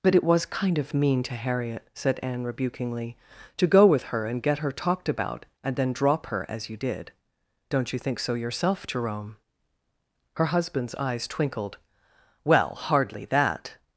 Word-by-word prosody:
"But 185 -1 +6
it 180 - +7
was 170 0 +4
kind 185 -6 0
of 145 +2 -4
mean 140 -3 +3
to 125 -1 -6
Harriet," 120 -1 -4
said 135 -2 -1
Anne 125 -1 -4
rebukingly, 120 -1 -5 0.4
"to 180 - +5
go 195 +3 +9
with 155 -11 +7
her 110 -2 -3
and 120 +2 -4
get 145 0 +1
her 145 -3 -2
talked 180 +6 -1
about - - -4 0.2
and 135 -1 -3
then 130 -2 +1
drop 140 +5 +1
her - - -3
as 110 0 -7
you 110 - -9
did. 130 +3 -5 0.6
Don't 130 -4 -1
you 125 - -2
think 130 0 -4
so 125 - -1
yourself, 120 +11 -1
Jerome?" 110 -3 -5 1.0
Her 160 - +3
husband's 160 -8 -1
eyes 125 -4 -3
twinkled. 115 - -3 0.7
"Well, - - +5
hardly - - 0
that. - - +1
130 Hz, 170 wpm, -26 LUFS, 120-150 Hz, 1.0 s, go